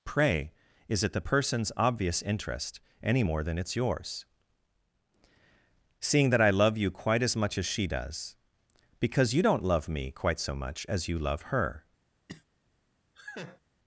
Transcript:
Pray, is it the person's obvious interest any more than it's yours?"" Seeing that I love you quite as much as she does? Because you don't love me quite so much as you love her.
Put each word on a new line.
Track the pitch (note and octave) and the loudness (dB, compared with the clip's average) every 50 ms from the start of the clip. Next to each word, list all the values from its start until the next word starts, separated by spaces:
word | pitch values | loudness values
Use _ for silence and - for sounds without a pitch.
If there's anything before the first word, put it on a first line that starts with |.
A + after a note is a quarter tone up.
| _ | _
Pray, | - - C#3+ D3+ C#3 F2 D#2 C#2 D#2 _ _ _ _ _ _ _ - | -2 0 2 4 4 2 0 -2 -4 _ _ _ _ _ _ _ -2
is | A2+ F2+ G#2+ | 0 0 0
it | F#2+ - | 0 0
the | G#2+ | -2
person's | - - C3+ C#3 C3+ - C3 A#2 A2 - - | -2 0 0 0 2 0 -2 -2 -2 -4 0
obvious | - G#2+ B2+ A#2+ A2 G2 F2 E2+ - | 2 2 2 2 0 -2 -2 -2 -2
interest | - G2 G#2+ G2+ - - A#1+ A#1+ - - - - _ _ _ _ - | -2 -2 -4 -4 -4 -6 -6 -6 -8 -10 -12 -16 _ _ _ _ -2
any | - A#2+ C3+ | 0 2 2
more | A2+ E2+ D#2 D#2 D2+ | 2 2 0 0 -2
than | E2+ D#2+ | -2 -2
it's | F2 F2+ - - | -4 -4 -4 -4
yours?"" | A2+ B2+ A#2 D#2+ - - - - - - _ _ _ _ _ _ _ _ _ _ _ _ _ _ _ _ _ _ _ _ _ _ _ _ _ _ _ _ _ _ _ _ _ _ _ | -2 -2 -2 -2 -4 -6 -12 -12 -14 -16 _ _ _ _ _ _ _ _ _ _ _ _ _ _ _ _ _ _ _ _ _ _ _ _ _ _ _ _ _ _ _ _ _ _ _
Seeing | - - - D3 C#3 C3 | -4 2 4 4 6 6
that | B2 A2+ | 6 6
I | A2 G#2 | 6 6
love | G2 G2 G#2 A2 A2 | 6 6 6 4 4
you | A2 G#2 F#2+ | 2 0 0
quite | E2+ - - A2 A2 A#2 B2+ | -2 -2 0 0 2 2 2
as | A2+ - | 0 0
much | A2+ G#2+ G2+ - | 0 -2 -2 -2
as | G2+ F2+ | -4 -4
she | - - - G2+ | -4 -2 -2 -2
does? | E2+ D2+ B1+ B1 C2+ - - - - - _ _ _ _ _ _ _ _ _ _ _ _ _ | -2 -2 -4 -6 -8 -10 -12 -12 -14 -16 _ _ _ _ _ _ _ _ _ _ _ _ _
Because | - A#2 - C#3+ C3 A2+ A#2 | -4 0 4 2 2 4 4
you | D3+ - | 2 4
don't | A3+ E3+ A#2+ D#2+ | 2 2 2 2
love | F#2 F2 D#2+ - - | 2 2 2 2 -2
me | D#2+ D2 C2 C2+ | -4 -4 -4 -6
quite | - - - F2 E2 - | -8 -2 -2 -2 0 0
so | - - C#2 | -4 -6 -6
much | C#2 C2+ C2+ - - - | -6 -6 -8 -8 -10 -6
as | - G#2 F2+ - - | -4 -4 -4 -2 -2
you | E2+ | -4
love | E2 D2+ C#2+ D2 - - - C#3+ | -2 -2 -2 -4 -4 -4 -4 -2
her. | B2+ F2+ A#1+ - - _ _ _ _ _ _ _ _ _ - - - _ _ _ _ _ _ _ _ _ _ _ _ _ _ _ - - G#5+ G5+ - E3+ - - _ _ _ _ _ _ | -2 -2 -2 -6 -10 _ _ _ _ _ _ _ _ _ -20 -20 -20 _ _ _ _ _ _ _ _ _ _ _ _ _ _ _ -20 -20 -16 -14 -14 -14 -14 -16 _ _ _ _ _ _